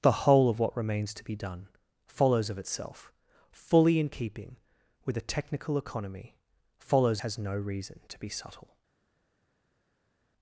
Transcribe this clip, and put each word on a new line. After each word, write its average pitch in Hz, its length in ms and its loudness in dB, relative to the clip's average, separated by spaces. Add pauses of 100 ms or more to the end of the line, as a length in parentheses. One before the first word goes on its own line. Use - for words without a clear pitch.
The - 220 2
whole 135 260 8
of 110 80 0
what 113 180 0
remains 107 380 -2
to - 100 -16
be 110 120 -6
done 95 320 -10 (400)
follows 120 420 2
of 101 80 -6
itself, - 560 -10 (380)
fully 165 480 4
in 151 100 -2
keeping 104 480 -10 (480)
with 120 100 -2
a 113 120 -6
technical 147 500 -4
economy 98 640 -8 (400)
follows 123 420 2
has 110 180 -6
no 101 200 -4
reason 101 500 -6
to - 100 -18
be 104 120 -10
subtle. - 480 -14 (1600)